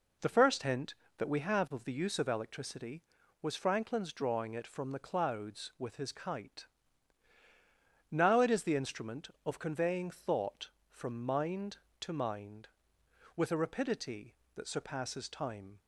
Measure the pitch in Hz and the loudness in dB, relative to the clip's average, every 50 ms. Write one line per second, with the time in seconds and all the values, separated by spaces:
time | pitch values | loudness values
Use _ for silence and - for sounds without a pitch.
0 | _ _ _ _ - 151 - 226 254 277 - - - 135 127 123 151 - - _ | _ _ _ _ -4 4 8 8 8 8 6 2 0 0 0 0 -2 -6 -10 _
1 | _ _ _ - - - 147 147 143 190 214 202 180 - 147 120 113 139 123 135 | _ _ _ -2 0 2 2 0 2 2 2 2 2 0 -2 -6 -6 -4 -2 -2
2 | 175 202 - - 139 135 117 110 110 - - - - - - - 127 117 139 165 | -2 0 0 0 2 2 0 0 -2 -6 -8 -10 -8 -8 -8 -8 -8 -8 -10 -12
3 | _ _ _ _ _ _ _ _ - 156 - - - 190 190 220 220 - 240 190 | _ _ _ _ _ _ _ _ -4 -4 -4 0 2 2 2 2 0 0 -2 -2
4 | 185 156 - - 143 123 117 113 113 110 113 117 117 - - - 135 131 135 135 | -2 -4 -4 -2 0 2 2 2 0 -2 -4 -6 -8 -8 -6 -6 -4 -4 -4 -6
5 | - - - 180 170 143 117 104 104 107 104 - - - _ _ 131 113 - - | -6 -2 0 2 2 2 0 -2 -6 -8 -8 -10 -12 -12 _ _ -6 -6 -4 -4
6 | 139 123 - - - 185 165 120 104 - _ - - _ _ _ _ _ _ _ | -6 -6 -6 -6 -6 -4 -4 -4 -6 -10 _ -18 -18 _ _ _ _ _ _ _
7 | _ _ _ _ _ _ - - - - - - _ _ _ _ _ _ _ _ | _ _ _ _ _ _ -20 -20 -20 -20 -20 -20 _ _ _ _ _ _ _ _
8 | _ _ 156 151 170 190 220 240 247 240 233 190 - 175 151 139 135 - - - | _ _ 4 6 6 8 8 8 8 6 4 2 4 2 2 2 2 -2 -6 -6
9 | 123 110 113 - - - - _ _ 160 - - - 165 156 143 165 175 180 180 | -8 -6 -6 -8 -10 -12 -18 _ _ -6 -4 -2 -4 -4 0 2 2 2 2 0
10 | 180 175 - - - - 165 120 98 98 - _ - - _ _ _ _ - - | -2 -6 -8 -6 2 2 2 4 2 0 -4 _ -12 -14 _ _ _ _ -14 -6
11 | - 123 117 117 120 127 131 143 151 165 180 196 202 202 - - _ _ _ _ | -6 -4 -4 -2 0 2 2 2 2 0 -2 -4 -6 -8 -8 -12 _ _ _ _
12 | - - 170 147 127 113 104 104 101 101 107 107 107 - _ _ _ _ _ _ | -8 -6 -2 0 0 0 -2 -4 -8 -12 -14 -16 -18 -20 _ _ _ _ _ _
13 | _ _ _ _ - - _ 170 165 - 175 156 160 160 - - 269 269 214 - | _ _ _ _ -20 -10 _ 0 2 2 4 2 0 0 0 -2 0 0 0 -2
14 | - - 117 104 107 - _ _ _ _ _ - - - - 147 - - 147 135 | -2 -8 -8 -8 -10 -16 _ _ _ _ _ -10 -8 -4 -4 -4 -4 -2 -4 -4
15 | 127 - - 135 120 - - - 156 127 110 101 95 95 101 101 _ | -4 -4 -4 -8 -8 -10 -6 -4 -4 -4 -4 -8 -12 -14 -18 -20 _